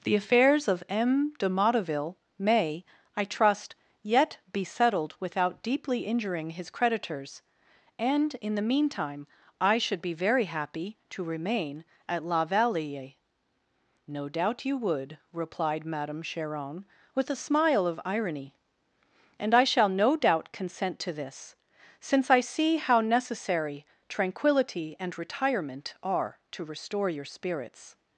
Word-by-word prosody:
The - - +3
affairs 245 +8 +6
of 180 -3 +1
M. 255 +8 +2
de 195 - +1
Motteville 185 -6 +1 0.2
may, 195 -6 +2 0.3
I 205 - +1
trust, 205 0 +2 0.3
yet 250 +8 +3
be 195 0 -2
settled 185 -5 +1
without 180 -1 -1
deeply 255 +1 -2
injuring 195 -8 -2
his 175 +1 -10
creditors, 170 - -2 0.6
and 290 +4 +1
in 210 0 -3
the 205 - -1
meantime 215 - -1 0.3
I 200 +4 +5
should 205 -6 -1
be 175 -1 -4
very 220 +8 +3
happy 165 +4 -6
to 185 - -6
remain 165 -2 -3 0.3
at 170 -2 -2
La 165 -1 +1
Vallée." 155 - 0 0.9
"No 145 -1 -7
doubt 180 - -2
you 275 +1 0
would," 155 - -3
replied 160 -2 -3
Madame 150 0 -5
Cheron, 150 +1 -6 0.3
with 265 +1 -1
a 280 -3 -4
smile 295 - +4
of 170 -1 -2
irony, 175 -9 -3 0.8
"and 215 +2 -2
I 245 +2 +9
shall 230 -5 +5
no 205 +9 +4
doubt 225 - +2
consent 185 0 -5
to 175 - -3
this, 145 - -11 0.4
since 270 -1 +2
I 255 - +10
see 315 +7 +1
how 250 -6 +5
necessary 205 - -1 0.2
tranquillity 200 - 0
and 180 -2 -7
retirement 170 - -3
are 190 +1 -2
to 175 - -7
restore 170 +6 -3
your 145 -4 -6
spirits. 145 -3 -8
190 Hz, 135 wpm, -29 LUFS, 160-235 Hz, 0.9 s, I